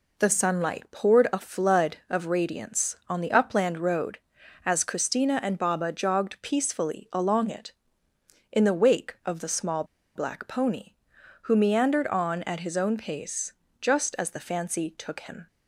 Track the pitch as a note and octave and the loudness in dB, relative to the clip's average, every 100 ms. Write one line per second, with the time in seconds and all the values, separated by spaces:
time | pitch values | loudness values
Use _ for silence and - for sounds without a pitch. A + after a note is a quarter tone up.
0 | _ _ G#3 - F#3+ F3+ E3 - - - | _ _ 0 2 0 0 -2 -6 -14 -2
1 | G#3 A#3 A#3+ F#3+ - - F#3+ F#3 D#3 - | 6 6 6 0 -6 0 4 4 4 -4
2 | _ F3+ E3+ F3 E3+ - - - - - | _ -4 0 -2 -2 -6 -6 -4 -4 -8
3 | - F3+ E3+ A#3 B3+ G#3+ F3+ E3 F3 E3+ | -8 -6 2 2 4 0 -2 -2 0 0
4 | - - _ _ - - - F3 - F3+ | -2 -8 _ _ -20 -6 -2 0 0 -4
5 | - B3 C4+ C#4 G3 F#3+ F3 E3+ E3+ D#3+ | -2 0 2 0 -2 -2 0 0 -4 -2
6 | F#3+ F#3+ G3 - - C#4+ - - D#3+ - | 0 0 -2 -8 -4 -2 -2 -2 -4 -4
7 | - F#3 F#3 A3 A3+ - - _ _ _ | -6 -2 2 2 0 -6 -14 _ _ _
8 | _ _ _ _ _ A3 G#3 F3 A#3 F3+ | _ _ _ _ _ 2 4 6 4 4
9 | - - - E3 D#3+ - F3+ D#3+ D#3 _ | 0 -10 -8 -6 -6 -4 -2 -4 -6 _
10 | _ - C#3 - - - B3+ E3+ - _ | _ -6 -6 -6 -8 -2 0 -2 -8 _
11 | _ _ - - - A3 G#3 G#3+ C4 D4 | _ _ -20 -14 2 4 4 4 2 2
12 | C#4+ F#3+ E3+ E3+ - E3+ F3 F3 G3 A3+ | 0 -2 -2 -4 -4 -6 -4 -2 0 -2
13 | - D3 - - - _ _ _ - C#4 | -4 -8 -8 -8 -8 _ _ _ 0 0
14 | - - E3+ - - F3 E3+ - D#3+ - | 0 -4 -6 -8 -6 -6 -4 -4 -6 -8
15 | - D#3 - - E3+ _ | -12 -12 -14 -16 -18 _